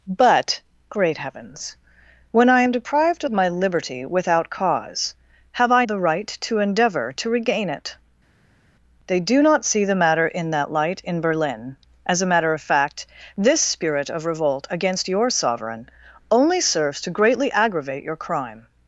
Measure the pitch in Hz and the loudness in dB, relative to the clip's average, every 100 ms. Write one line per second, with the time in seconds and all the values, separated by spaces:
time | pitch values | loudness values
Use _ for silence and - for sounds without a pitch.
0 | - 185 247 151 - - _ _ _ 208 | -10 4 6 6 2 -6 _ _ _ 0
1 | 175 151 139 - 117 - - - _ _ | 0 0 -8 -12 -18 -14 -14 -16 _ _
2 | _ _ _ 226 247 254 247 247 - 294 | _ _ _ 4 6 6 4 0 0 2
3 | 330 339 285 208 185 180 190 175 - 127 | 2 0 -2 0 0 0 0 -2 -4 -10
4 | 135 180 180 165 165 - 185 135 107 - | -2 -2 2 0 0 -4 0 0 -4 -8
5 | - - _ _ _ - 240 247 240 202 | -8 -10 _ _ _ -2 2 4 2 0
6 | 175 160 - - - 220 202 196 233 165 | 0 0 -4 -12 -4 0 0 2 2 0
7 | 117 135 226 233 226 202 190 139 - - | -4 -6 -4 -2 -2 -4 -4 -6 -10 -18
8 | _ _ _ _ _ _ _ _ _ _ | _ _ _ _ _ _ _ _ _ _
9 | - 185 175 262 302 302 - 214 202 196 | -4 -2 2 4 4 4 2 0 2 2
10 | 165 160 160 180 165 151 143 156 156 185 | 4 4 0 -2 -2 -2 0 0 -2 -4
11 | - 175 160 160 151 113 123 131 _ _ | -6 -2 0 0 -2 -4 -12 -16 _ _
12 | - 180 185 175 160 156 - 147 143 - | -4 -2 2 2 2 -2 0 0 0 -4
13 | - - - - 208 320 - - 160 143 | -18 -20 -16 0 2 2 0 -2 -2 -2
14 | 139 165 160 160 151 135 - 180 185 185 | -4 -4 -4 0 0 -2 -6 -4 -2 -2
15 | - 190 247 240 135 117 110 113 120 _ | -2 0 0 0 -2 -2 -6 -10 -14 _
16 | - - _ 226 302 359 - 165 151 - | -20 -20 _ 2 4 2 0 0 -2 -4
17 | - 170 214 240 285 202 226 170 139 135 | -8 2 2 2 0 0 0 -2 -6 -8
18 | 151 156 - 160 120 110 117 _ | -8 -10 -4 -4 -4 -12 _ _